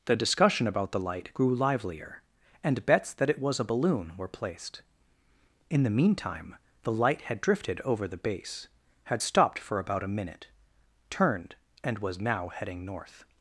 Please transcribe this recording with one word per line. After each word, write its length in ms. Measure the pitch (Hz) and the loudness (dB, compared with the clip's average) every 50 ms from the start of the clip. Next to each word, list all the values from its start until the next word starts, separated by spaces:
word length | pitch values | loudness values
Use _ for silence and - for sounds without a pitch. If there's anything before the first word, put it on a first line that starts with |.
| _ | _
The 100 | - 120 | 2 2
discussion 520 | 113 120 - - - 185 208 - - 120 | 2 4 0 4 6 6 6 6 2 0
about 240 | 107 98 101 98 - | 0 0 -2 -4 -2
the 80 | - 101 | -2 -2
light 320 | 92 90 90 92 - - _ | -2 -2 -6 -6 -10 -8 _
grew 200 | - 131 127 127 | 2 2 2 4
livelier 680 | 120 131 139 139 120 - 92 80 76 78 - - - _ _ _ _ _ _ _ - - | 2 2 0 0 -2 -4 -6 -8 -8 -12 -14 -16 -18 _ _ _ _ _ _ _ -4 -2
and 220 | 156 131 117 - | 0 0 0 4
bets 280 | - 156 190 - - - | 4 4 4 4 -4 -2
that 160 | - 139 135 | 0 2 2
it 100 | 147 - | 2 0
was 200 | 131 143 131 - | 0 -2 0 -2
a 40 | 120 | 0
balloon 500 | 104 113 120 139 190 165 107 85 82 82 | 0 0 2 2 2 2 0 -2 -8 -8
were 100 | 95 92 | -10 -8
placed. 540 | 92 - - 113 98 82 - - - - - _ _ _ _ _ _ _ _ _ _ _ _ _ _ _ _ _ _ | -10 -6 -6 -6 -6 -6 -8 -14 -14 -14 -16 _ _ _ _ _ _ _ _ _ _ _ _ _ _ _ _ _ _
In 140 | 160 143 135 | 0 2 2
the 60 | 113 | 4
meantime 680 | 104 120 160 208 208 - - 95 85 80 - - - - _ _ _ _ _ | 4 4 4 4 4 2 -2 -8 -8 -8 -12 -16 -18 -20 _ _ _ _ _
the 80 | - | -4
light 320 | 113 110 117 127 151 - - | 0 2 2 2 2 0 -4
had 180 | - 120 98 | -8 -6 0
drifted 400 | - 190 202 185 - - 92 - | 2 2 2 2 0 -6 -6 -4
over 260 | - 135 120 107 101 | 0 0 0 0 0
the 100 | 90 90 | -6 -6
base, 500 | 82 - 113 98 85 - - - - - - _ _ _ _ _ _ _ | -4 -4 -4 -4 -4 -8 -12 -12 -12 -14 -16 _ _ _ _ _ _ _
had 200 | - 127 113 | -4 -2 -2
stopped 380 | - - - 196 160 107 - - | -2 2 6 6 6 6 4 -6
for 200 | - - 107 101 | -6 -4 -4 -2
about 240 | 92 - 98 95 92 | -2 -2 -2 -2 -2
a 40 | |
minute, 400 | 95 101 104 98 85 82 - - - - _ _ _ _ _ _ _ _ _ _ _ | -2 -4 -4 -4 -6 -10 -14 -20 -20 -20 _ _ _ _ _ _ _ _ _ _ _
turned, 460 | - - 190 160 110 87 87 - - _ _ _ _ - - | 0 2 4 4 4 0 -6 -12 -18 _ _ _ _ -6 -4
and 160 | 131 113 104 | -4 -2 0
was 200 | 104 95 90 90 | -2 -4 -2 -2
now 300 | 104 117 117 95 90 90 | 0 0 0 0 -2 -8
heading 360 | - - - 95 90 90 90 | -8 -8 -8 -8 -8 -8 -8
north. 400 | 95 95 85 - - - - - _ _ _ | -8 -8 -10 -10 -14 -20 -20 -20 _ _ _